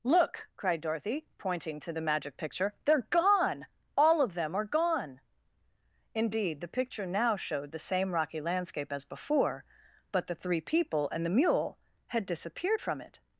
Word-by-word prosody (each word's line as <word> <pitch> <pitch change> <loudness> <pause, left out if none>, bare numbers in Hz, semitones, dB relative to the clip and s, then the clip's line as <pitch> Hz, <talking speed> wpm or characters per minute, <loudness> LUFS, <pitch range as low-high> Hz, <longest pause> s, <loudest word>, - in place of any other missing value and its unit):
"Look!" 360 - +3
cried 180 -4 0
Dorothy, 165 - -3
pointing 165 -5 -3
to 165 - -4
the 160 0 -4
Magic 150 -3 -1
Picture; 185 +6 -2
"they're 300 -5 +5
gone! 370 +2 +4 0.3
All 315 +2 +7
of 240 -10 +2
them 170 0 -3
are 210 - +2
gone." 305 - 0 1.0
Indeed, 220 -8 0
the 175 -1 -8
picture 255 -5 -2
now 210 +5 +2
showed 145 -6 -4
the 160 - -3
same 185 -1 +1
rocky 160 -1 -1
landscape 170 -4 -2
as 140 0 -3
before, 295 -2 0 0.5
but 185 -2 0
the 175 - -4
three 175 -3 0
people 160 - +1
and 165 +1 -3
the 175 +6 +1
mule 310 +7 +3 0.3
had 230 -5 -2
disappeared 180 - 0
from - - -3
it. - - -15
185 Hz, 165 wpm, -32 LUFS, 160-265 Hz, 1.0 s, All